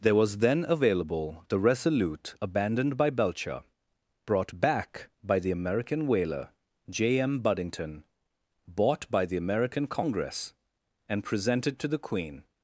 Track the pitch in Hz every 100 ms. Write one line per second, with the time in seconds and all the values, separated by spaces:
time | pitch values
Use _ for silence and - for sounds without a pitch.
0 | 110 104 107 101 117 151 170 165 123 92
1 | 80 82 78 78 _ 98 107 127 165 147
2 | 87 76 - - 101 98 104 117 139 131
3 | 147 123 98 85 - 65 - _ _ _
4 | _ _ - 98 92 90 139 131 - -
5 | - _ 98 98 92 87 90 104 120 156
6 | 147 107 85 71 - _ _ _ - 95
7 | 113 131 131 139 110 92 87 - 78 76
8 | _ _ _ _ _ _ - 87 110 151
9 | - 107 92 90 87 104 127 147 143 -
10 | 165 98 69 - - _ _ _ _ _
11 | - 104 - 110 104 123 143 131 147 147
12 | - 101 80 71 _ _